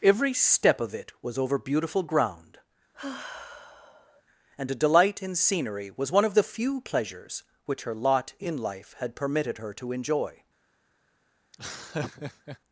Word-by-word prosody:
Every 235 Hz, +8 st, +5 dB
step -, -, +7 dB
of -, -, -4 dB
it 475 Hz, +1 st, -10 dB
was 120 Hz, +1 st, -7 dB
over 135 Hz, +1 st, 0 dB
beautiful 155 Hz, +7 st, -1 dB
ground, 120 Hz, -, -1 dB, 2.0 s
and 135 Hz, -1 st, -6 dB
a 135 Hz, -, -2 dB
delight 170 Hz, +8 st, +5 dB
in 190 Hz, -1 st, -6 dB
scenery 110 Hz, -, +2 dB
was 135 Hz, +5 st, -2 dB
one 200 Hz, +2 st, +6 dB
of 215 Hz, -2 st, -1 dB
the 210 Hz, -, +7 dB
few 260 Hz, +6 st, -3 dB
pleasures 95 Hz, -5 st, -4 dB, 0.2 s
which -, -, -4 dB
her 115 Hz, -1 st, -6 dB
lot 135 Hz, +2 st, +1 dB
in 170 Hz, -6 st, -5 dB
life 100 Hz, -4 st, -7 dB
had 125 Hz, -1 st, -6 dB
permitted 145 Hz, -3 st, -2 dB
her 105 Hz, -2 st, -9 dB
to 125 Hz, +2 st, -9 dB
enjoy. 125 Hz, +4 st, -3 dB
140 Hz, 135 wpm, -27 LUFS, 120-190 Hz, 2.0 s, step